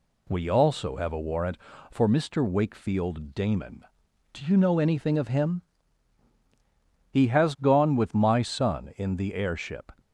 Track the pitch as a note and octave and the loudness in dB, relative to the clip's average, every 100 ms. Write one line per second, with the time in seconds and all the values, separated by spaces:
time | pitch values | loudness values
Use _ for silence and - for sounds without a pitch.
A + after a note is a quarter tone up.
0 | _ _ _ F#2 E2+ A2 D3+ - D#2 C2+ | _ _ _ -4 0 2 2 0 -8 -6
1 | E2 D#2+ D#2 E2 F2+ F2+ - - - - | -6 -6 -4 -4 -4 -6 -16 -20 -18 0
2 | G#2+ C#3 - D#3+ A#2 F#2 G#2+ - - F#2+ | 2 2 0 -2 0 0 -2 -4 -4 -2
3 | F2 D#2+ D2 C#2+ G2+ G#2 A#1+ D#2 - _ | -2 -6 -10 -4 -2 -2 -4 -16 -20 _
4 | _ _ _ - C#3+ G3 F#3 E3+ D3 D3 | _ _ _ -12 0 2 4 2 2 0
5 | D#3 D3+ A#2 C3+ D3+ F3 _ _ _ _ | 0 -2 0 0 0 -4 _ _ _ _
6 | _ _ _ _ _ _ _ _ _ _ | _ _ _ _ _ _ _ _ _ _
7 | _ C3+ B2+ C3+ E3 C#3 C3+ C#3 D3+ C3 | _ 2 2 2 0 0 2 4 4 2
8 | G#2+ G#2+ G#2+ A#2 A2+ - B2 C#2+ - - | 0 2 4 2 0 -2 -2 -2 -10 -6
9 | G2 F#2 G2 F#2+ G2 E2+ - C2 - - | -4 -2 -4 -2 -4 -4 -8 -12 -14 -20
10 | _ | _